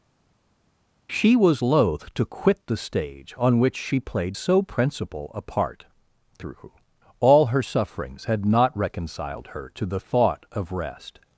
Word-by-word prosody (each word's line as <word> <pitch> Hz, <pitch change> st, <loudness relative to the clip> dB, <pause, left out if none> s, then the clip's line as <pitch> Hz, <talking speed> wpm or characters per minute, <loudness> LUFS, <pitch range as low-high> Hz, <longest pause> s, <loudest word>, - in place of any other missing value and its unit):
She 225 Hz, +2 st, +5 dB
was 170 Hz, -, +4 dB
loath 120 Hz, -, +2 dB
to -, -, 0 dB
quit 195 Hz, 0 st, 0 dB
the 115 Hz, -, -2 dB
stage 70 Hz, -8 st, -7 dB
on 120 Hz, -1 st, +4 dB
which 130 Hz, +2 st, +2 dB
she 135 Hz, -, -2 dB
played 95 Hz, -5 st, -5 dB
so 185 Hz, -, +2 dB
principal 120 Hz, -, -4 dB
a -, -, -8 dB
part; -, -, -4 dB, 0.5 s
through -, -, -15 dB, 0.5 s
all 140 Hz, +3 st, +7 dB
her 135 Hz, +3 st, +1 dB
sufferings 65 Hz, -, -5 dB
had 110 Hz, -3 st, -2 dB
not 115 Hz, +3 st, +4 dB
reconciled 90 Hz, -5 st, -6 dB
her -, -, -11 dB
to -, -, -4 dB
the 95 Hz, +1 st, -4 dB
thought 120 Hz, +4 st, +1 dB
of 100 Hz, -5 st, -6 dB
rest. 90 Hz, -3 st, -8 dB
120 Hz, 150 wpm, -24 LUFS, 95-140 Hz, 0.5 s, all